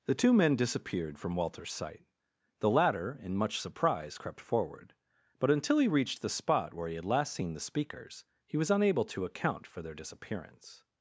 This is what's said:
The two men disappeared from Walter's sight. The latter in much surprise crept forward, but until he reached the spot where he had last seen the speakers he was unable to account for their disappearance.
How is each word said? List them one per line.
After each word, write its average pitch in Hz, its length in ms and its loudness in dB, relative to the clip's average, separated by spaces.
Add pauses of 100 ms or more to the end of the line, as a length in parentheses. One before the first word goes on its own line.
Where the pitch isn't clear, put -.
The 135 100 2
two 247 180 6
men 160 220 6
disappeared 87 640 -2
from 87 160 -4
Walter's 85 360 -2
sight. - 340 -10 (540)
The 107 120 4
latter 120 500 2
in 95 140 -4
much 107 240 -2
surprise 87 580 -2
crept - 240 -10
forward, - 560 -2 (440)
but 131 100 2
until 151 300 2
he 269 80 4
reached 147 340 2
the 107 80 -4
spot 127 420 0
where 82 160 -6
he 82 80 -4
had 82 100 -6
last 131 280 0
seen 82 220 -4
the 78 40 -10
speakers - 640 -8 (220)
he - 120 -6
was 156 140 0
unable 202 340 2
to - 200 -4
account 90 400 -4
for - 160 -12
their 80 140 -8
disappearance. - 920 -12 (160)